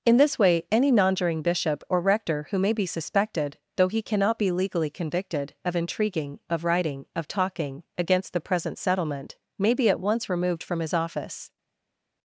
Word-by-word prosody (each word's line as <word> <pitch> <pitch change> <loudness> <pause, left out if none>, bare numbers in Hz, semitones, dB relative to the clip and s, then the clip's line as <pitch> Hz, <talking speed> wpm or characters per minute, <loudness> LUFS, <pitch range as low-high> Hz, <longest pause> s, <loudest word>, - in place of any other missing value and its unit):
In 235 0 +6
this 285 0 +5
way 175 -5 +5
any 255 +6 +4
nonjuring 185 -7 +3
bishop 165 -3 0
or 180 -1 +2
rector 175 -6 +1
who 200 - -1
may 195 +4 +2
be 205 -4 -1
suspected, 165 -3 -1 0.2
though 185 -1 +5
he 220 +4 -1
cannot 210 +1 +1
be 200 -4 +2
legally 175 -3 -1
convicted, 165 -3 -4
of 180 -1 -2
intriguing, 170 -4 -2
of 170 -1 -1
writing, 170 -5 0
of 165 -3 -3
talking, 170 -7 -3 0.2
against 185 +2 +1
the 175 - 0
present 180 0 -2
settlement, 160 -7 -2 0.2
may 215 +5 +4
be 250 -4 +3
at - - +2
once 215 +4 -1
removed 180 -2 -1
from 175 -2 -3
his 160 0 -3
office. 165 -1 -3
180 Hz, 175 wpm, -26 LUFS, 165-200 Hz, 0.2 s, In